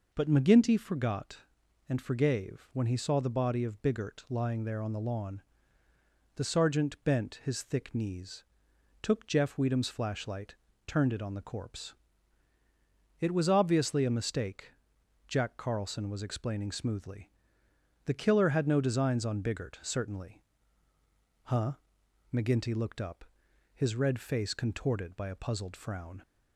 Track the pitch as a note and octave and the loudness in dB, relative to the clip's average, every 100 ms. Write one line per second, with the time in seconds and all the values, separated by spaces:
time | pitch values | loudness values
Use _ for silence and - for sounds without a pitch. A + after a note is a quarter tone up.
0 | _ - D3+ D3 C#3 A#3 A3+ A3 - D3+ | _ -2 4 6 10 8 8 2 0 -2
1 | A#2+ G2 - - _ _ _ _ - B2+ | -2 -2 -8 -20 _ _ _ _ -4 -4
2 | - B2 D3 A#2+ F#2+ - - B2+ A#2 B2 | -2 2 2 2 -4 -14 -10 -2 0 0
3 | - C#3+ B2+ A#2+ B2 A#2+ A#2+ G#2 C#3+ A2+ | 2 0 2 0 0 0 -4 0 -2 0
4 | G2+ - - A#2+ A#2 A2+ A2 A2 A2 G#2+ | -6 -10 -6 -2 0 -2 -2 -4 -4 -4
5 | A2+ A#2 G2 G2 _ _ _ _ _ _ | -4 -4 -6 -10 _ _ _ _ _ _
6 | _ _ _ - C#3 E3+ D#3+ D3 D3 - | _ _ _ -8 -2 2 4 2 -2 -2
7 | - C3 G#2+ - - A#2+ - C3+ - A#2 | 0 0 0 -6 -6 -6 -4 -4 -2 -4
8 | G#2 F2+ F#2+ - _ _ _ _ _ _ | -4 -6 -12 -16 _ _ _ _ _ _
9 | - A3 - D3+ C#3+ - C3+ B2+ B2 - | -2 -2 2 2 2 0 2 2 0 -4
10 | A2 G2+ - G2 G#2 - _ _ - D#3+ | -4 -4 -8 -10 -10 -18 _ _ -2 2
11 | C3+ A2 G2+ G2 - G#2+ F2+ - - - | 2 0 -4 -6 -6 -10 -10 -14 -16 -18
12 | _ _ _ _ _ _ _ _ _ _ | _ _ _ _ _ _ _ _ _ _
13 | _ _ E3+ F3+ E3 F#3+ F3+ E3 C#3+ D3 | _ _ 0 2 4 4 6 4 4 2
14 | B2+ A#2 - C#3+ G2+ - - _ _ _ | 2 2 0 -2 -4 -8 -20 _ _ _
15 | _ _ - C#3 A#2 - - A2 G2 - | _ _ -4 -2 -2 -4 -4 -2 -4 -6
16 | G2+ G2+ G#2 - B2 G#2+ G2+ - B2 G#2 | -4 -4 -8 -6 -4 -4 -4 -4 -4 -4
17 | F#2+ G2 - _ _ _ _ _ _ _ | -6 -16 -18 _ _ _ _ _ _ _
18 | - C3+ G#3+ G#3+ F#3 D3 D3 D3 C3 A#2 | -6 0 4 4 4 4 4 2 2 2
19 | C3+ A#2+ A2+ G#2 A2 G#2 F#2 - - C3 | 2 2 0 -2 -2 -4 -8 -12 -6 -4
20 | G#2 G2 F2+ - _ _ _ _ _ _ | -4 -8 -10 -18 _ _ _ _ _ _
21 | _ _ _ _ - B2 A2 C#3 _ _ | _ _ _ _ -2 0 0 -6 _ _
22 | _ _ _ B2 A2+ A#2+ A#2+ A2 A2+ - | _ _ _ -2 2 2 0 -2 -4 -6
23 | F#2 - - _ _ _ _ _ C3 A2+ | -8 -10 -20 _ _ _ _ _ -2 2
24 | C#3 B2+ - B2+ G2+ - A#2 - C#3 A2 | 0 0 -4 -4 -2 -2 -4 -2 -2 -2
25 | F2 F2+ G2 F#2 - G#2+ F#2+ - - F#2+ | -6 -8 -8 -6 -6 -4 -6 -10 -8 -8
26 | E2+ F#2 _ _ _ | -10 -16 _ _ _